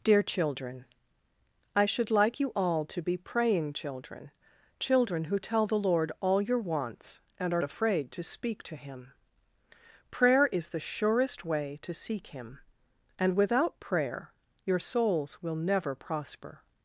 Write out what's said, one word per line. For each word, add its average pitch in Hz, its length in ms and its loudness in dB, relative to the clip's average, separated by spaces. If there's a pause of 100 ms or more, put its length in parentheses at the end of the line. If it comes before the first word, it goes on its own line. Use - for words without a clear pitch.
Dear 208 200 6
children, 131 600 -4 (880)
I 208 100 6
should 214 240 -2
like 220 300 4
you 277 160 0
all 170 300 2
to 160 180 -6
be 180 140 0
praying 190 560 0
children, 139 580 -10 (480)
children 202 460 2
who 185 120 0
tell 220 300 0
the 214 100 0
Lord 175 420 2
all 190 220 4
your 240 160 0
wants, 160 640 -4 (200)
and 175 140 0
are 170 80 2
afraid 165 520 0
to 165 100 -6
speak - 400 -6
to 156 140 -10
Him. 131 340 -12 (1000)
Prayer 254 340 6
is - 240 -2
the 160 100 -4
surest 226 640 -2
way 147 380 -2
to 175 120 -8
seek - 340 -6
Him, 127 320 -12 (600)
and 185 160 2
without 233 460 2
prayer 151 500 -2 (320)
your 185 160 0
souls 190 640 0
will 165 140 -4
never 170 380 0
prosper. - 720 -8 (200)